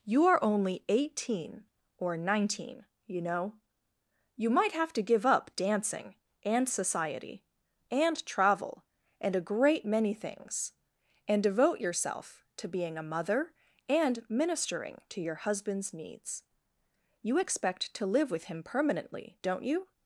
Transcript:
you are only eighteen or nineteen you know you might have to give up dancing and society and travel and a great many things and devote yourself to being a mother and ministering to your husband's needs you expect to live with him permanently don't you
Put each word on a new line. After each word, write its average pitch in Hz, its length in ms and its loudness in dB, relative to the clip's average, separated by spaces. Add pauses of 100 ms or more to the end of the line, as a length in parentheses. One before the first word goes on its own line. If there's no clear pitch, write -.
you 262 220 4
are 359 180 4
only 202 460 0
eighteen 214 760 -2 (340)
or 175 180 -2
nineteen 202 680 0 (200)
you 180 160 -4
know 175 340 -4 (800)
you 226 140 0
might 370 220 4
have 320 220 -2
to 220 100 0
give 220 240 4
up - 280 4
dancing 202 600 -2 (280)
and 240 240 2
society - 760 -4 (480)
and 311 340 0
travel - 580 2 (360)
and 190 160 0
a 185 60 2
great 240 440 4
many 214 300 2
things - 560 -8 (560)
and 208 160 2
devote 226 360 4
yourself - 640 -4 (140)
to - 100 -8
being 170 300 -4
a 160 60 -6
mother 170 500 -2 (340)
and 277 400 2
ministering 277 720 -2 (120)
to - 120 -8
your 160 140 -4
husband's 202 580 -4
needs - 500 -12 (800)
you 240 160 0
expect - 560 -2
to - 140 -4
live 254 240 2
with 165 140 -4
him 165 180 -8
permanently - 800 -2
don't 185 200 -2
you 349 280 -2 (140)